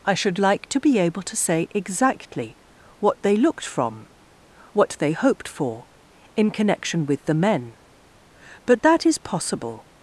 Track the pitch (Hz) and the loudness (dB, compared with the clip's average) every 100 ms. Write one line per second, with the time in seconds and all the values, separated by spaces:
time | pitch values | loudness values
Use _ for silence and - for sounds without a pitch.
0 | - 185 208 180 196 196 - 277 302 233 | 0 0 -2 0 0 0 -2 0 2 2
1 | 170 180 - - - 165 175 208 190 185 | 2 -2 -8 -4 -2 -2 -2 -6 -6 0
2 | 262 - - - 110 - - - - - | 0 0 -10 -10 -10 -14 -20 -20 -20 -2
3 | 208 - 196 214 311 - - - 120 113 | 0 0 0 2 2 0 -8 -4 -4 -6
4 | - - - - - - - - - - | -20 -20 -20 -20 -20 -20 -6 0 0 0
5 | 151 160 269 - - - 135 110 - - | -2 2 0 0 -6 -6 -6 -6 -16 -20
6 | _ - - - 214 - 208 170 - 170 | _ -20 -8 0 0 2 0 0 -2 -4
7 | 143 139 - 156 196 175 120 - - - | -2 -2 0 2 2 0 -4 -18 -20 -20
8 | - - - - - - - 247 311 320 | -20 -20 -20 -20 -20 -10 0 4 6 4
9 | 330 311 - 175 - 117 117 110 - _ | 2 0 -4 -6 -4 -6 -6 -10 -18 _